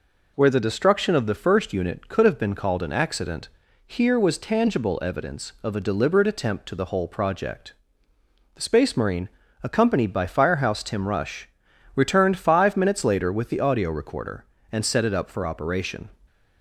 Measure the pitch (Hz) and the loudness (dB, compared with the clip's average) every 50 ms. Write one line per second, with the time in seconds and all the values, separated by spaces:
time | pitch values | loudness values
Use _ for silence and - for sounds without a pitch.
0 | _ _ _ _ _ _ _ - 139 139 127 131 110 113 - - - 190 202 - | _ _ _ _ _ _ _ 4 4 4 4 4 0 0 -4 2 4 4 4 4
1 | - - 180 143 113 104 104 - - 175 196 214 - - - 95 90 87 85 - | 0 0 2 2 2 0 -4 0 2 2 2 2 2 -2 -4 -2 -2 -2 -4 -6
2 | - - - - 220 220 147 - 113 101 101 - - 98 90 90 92 76 71 120 | -12 -4 2 4 4 4 4 2 -4 -4 -4 -2 -2 -2 -2 -2 -4 -4 -2 -2
3 | 160 160 - - 92 - 82 76 - - _ _ _ _ _ _ _ _ - - | -2 -4 -4 -6 -6 -6 -6 -8 -10 -16 _ _ _ _ _ _ _ _ -2 0
4 | 240 247 247 240 208 170 - - - - 220 220 226 233 - - 113 98 85 - | 0 2 2 2 2 2 0 -2 -4 -2 0 0 0 0 0 0 -2 -2 -2 -2
5 | - 90 82 76 78 71 69 71 - - - - - 110 101 104 90 107 98 101 | -4 -6 -6 -6 -8 -8 -12 -12 -14 -16 -16 -8 -8 -4 -4 -2 -2 -2 0 2
6 | 117 151 175 202 202 214 208 - - 113 101 - - - - 87 95 - - 92 | 2 4 4 2 2 2 -2 -2 -4 -4 -4 -4 -6 -12 -8 -8 -6 -4 -2 -4
7 | 87 82 - - 104 95 95 - - 64 53 - _ - - _ _ _ _ _ | -4 -4 -4 -2 -2 -2 -2 -4 -6 -8 -8 -10 _ -20 -20 _ _ _ _ _
8 | _ _ _ _ _ _ _ _ _ _ _ - - - - 233 277 254 - - | _ _ _ _ _ _ _ _ _ _ _ -12 -4 2 4 4 4 4 2 0
9 | 110 101 90 87 90 - _ _ _ _ _ _ - - - - 233 240 226 147 | 0 0 0 -2 -4 -8 _ _ _ _ _ _ -10 -4 2 2 4 4 4 2
10 | 117 98 - 113 104 98 - - 135 170 180 143 135 113 107 - - - 117 101 | 0 0 0 -2 -2 0 2 2 4 4 4 2 2 0 0 -2 -4 -6 -4 -2
11 | 95 101 104 82 - - - - - _ _ _ _ _ _ _ _ - - - | -2 0 -2 -2 -4 -6 -10 -14 -16 _ _ _ _ _ _ _ _ -6 0 0
12 | - - - 190 190 190 190 180 - 165 160 170 190 208 196 190 185 196 202 - | 0 2 4 4 4 4 2 0 2 2 4 4 4 2 2 2 2 2 0 2
13 | - 120 101 92 87 90 98 110 120 - - 95 117 139 131 113 92 82 78 76 | 2 2 2 2 0 0 -2 -2 -4 -4 -2 -2 0 0 0 0 0 -2 -2 -6
14 | 73 - - 69 55 50 50 - - _ _ _ _ _ - 110 107 - - 120 | -6 -8 -10 -8 -8 -8 -12 -14 -16 _ _ _ _ _ -6 -4 -4 0 0 0
15 | 110 113 98 90 - - - 110 90 82 80 - 76 82 90 95 90 - - - | 0 0 -2 -2 -4 -4 -6 -6 -4 -4 -6 -6 -4 -4 -4 -4 -4 -6 -10 -12
16 | - - - _ - _ _ _ _ _ _ _ | -14 -16 -20 _ -20 _ _ _ _ _ _ _